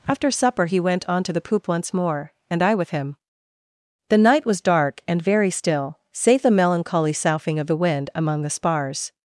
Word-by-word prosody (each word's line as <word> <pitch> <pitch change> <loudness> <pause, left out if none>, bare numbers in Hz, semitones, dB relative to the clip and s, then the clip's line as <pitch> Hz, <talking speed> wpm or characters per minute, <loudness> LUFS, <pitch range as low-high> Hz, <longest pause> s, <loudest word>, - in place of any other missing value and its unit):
After 280 0 0
supper 250 -7 +1
he 185 +2 0
went 180 +1 -1
on 180 +1 0
to 180 - -5
the 170 - -2
poop 210 +3 -3
once 175 +1 -3
more, 160 -5 -3 0.2
and 170 0 -2
I 210 +5 +4
with 175 -7 -3
him. 145 -2 -6 0.9
The 215 - +5
night 240 +8 +6
was 215 -5 0
dark 165 -6 +1
and 170 0 -1
very 200 +2 +2
still, 155 -4 -3
save 245 +5 +3
the 255 - +4
melancholy 175 -4 +1
soughing 155 0 -1
of 150 - -5
the 165 - +1
wind 155 -5 -1
among 155 -2 -2
the 150 - -5
spars. 150 -4 -3
175 Hz, 200 wpm, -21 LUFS, 155-195 Hz, 0.9 s, night